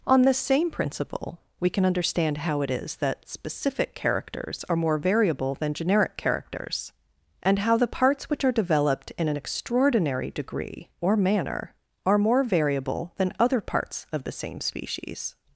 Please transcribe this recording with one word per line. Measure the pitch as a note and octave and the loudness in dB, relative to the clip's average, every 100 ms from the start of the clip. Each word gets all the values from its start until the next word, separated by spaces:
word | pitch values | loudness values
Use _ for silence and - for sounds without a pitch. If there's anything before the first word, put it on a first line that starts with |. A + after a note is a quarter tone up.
| - | 4
On | B3+ | 6
this | B3+ C4+ | 6 2
same | - C4+ E4+ | 2 2 2
principle | - - - C#3+ - - E3+ _ _ | -2 -4 -2 -6 -4 -6 -10 _ _
we | F3+ | -2
can | G3 | 2
understand | F#3 F3+ - - D#3+ D3+ | 2 2 -2 0 0 0
how | D#3+ D3 | -2 -2
it | C#3 | -2
is | C3 - | -2 -6
that | - C#3 - - | -4 -2 -4 -10
specific | - - - C#4 - - | -12 -10 -4 -4 -2 -4
characters | - B2 G2 - - - - - | -2 -2 -2 -4 -8 -8 -10 -2
are | |
more | E3+ D#3+ D#3 | 0 2 2
variable | F3+ A3 G3+ C#3 C3+ | 2 2 2 2 -2
than | C3+ D3+ | -2 -2
generic | D3+ E3 G#3 F#3+ - | -2 2 2 2 0
characters; | C3+ - - - - - - _ _ _ _ _ | -2 -2 -4 -10 -6 -8 -10 _ _ _ _ _
and | F#3 G3 | 0 2
how | G#3 A3+ | 2 2
the | |
parts | A#3+ - C4 C#4 - | 2 2 2 2 -4
which | D4 | 0
are | C4 | 2
developed | A#3+ F3 D3+ D3 C3+ - | 0 2 2 4 0 -4
in | - D#3+ | -2 -2
an | C#3+ | -2
extraordinary | - - - A#3+ C#4 B3 D#3 C3 C3 | -4 -10 -2 2 2 2 0 -2 -4
degree | C#3 C3+ C#3 - - - _ | -6 -6 -6 -6 -10 -16 _
or | F3+ | 0
manner | G#3+ F#3 G#3 C3+ A#1 - _ _ _ | 2 2 2 0 -4 -8 _ _ _
are | F#3 G#3 | 2 2
more | G#3 B3+ | 4 2
variable | B3+ E3+ D3+ C#3 C3+ E2 F3 - | 2 2 2 0 -2 -4 -6 -2
than | F#3 - | -2 2
other | A#3+ B3 | 2 2
parts | - - - - - | 0 -2 -2 -10 -6
of | D3+ | -6
the | C3+ | -6
same | - E2 D#2+ | -8 -8 -6
species. | - - - - - - - _ _ | -6 -6 -8 -8 -8 -10 -10 _ _